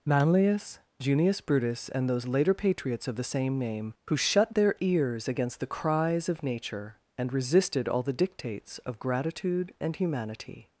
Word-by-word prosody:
Manlius, 180 +8 +3 0.2
Junius 150 +9 +3
Brutus, 120 -5 0
and 130 -1 -1
those 125 0 -1
later 145 +9 +3
patriots 185 - -1
of 125 -3 -4
the 125 - -2
same 135 +1 -1
name, 110 -3 -5 0.2
who 155 - +2
shut 215 +8 +4
their 205 -2 +5
ears 145 -12 0
against 125 -1 -2
the 130 - -4
cries 165 +3 0
of 170 -3 -3
nature, 110 -5 -6 0.2
and 125 0 -2
resisted 135 +1 +3
all 125 - +1
the 140 +2 -2
dictates 130 - -4
of 125 -3 -8
gratitude 165 - -2
and 160 - -3
humanity. 125 - -5
135 Hz, 160 wpm, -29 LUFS, 125-175 Hz, 0.2 s, their